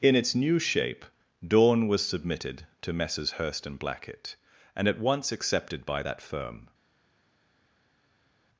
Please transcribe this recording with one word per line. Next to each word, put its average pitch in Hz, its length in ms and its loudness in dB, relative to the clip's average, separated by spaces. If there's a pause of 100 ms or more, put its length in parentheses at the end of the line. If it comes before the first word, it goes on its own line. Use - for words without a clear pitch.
In 135 140 8
its 120 180 2
new 151 240 2
shape - 480 -2 (420)
Dawn 113 400 6
was 101 160 2
submitted 80 640 -4 (160)
to 92 100 -6
Messrs 80 420 -4
Hurst - 360 -6
and 71 100 -10
Blackett, - 600 -10 (400)
and 101 100 2
at 104 140 2
once 135 320 0
accepted 82 520 -4
by 71 200 -2
that 69 180 -6
firm. 60 480 -10 (1900)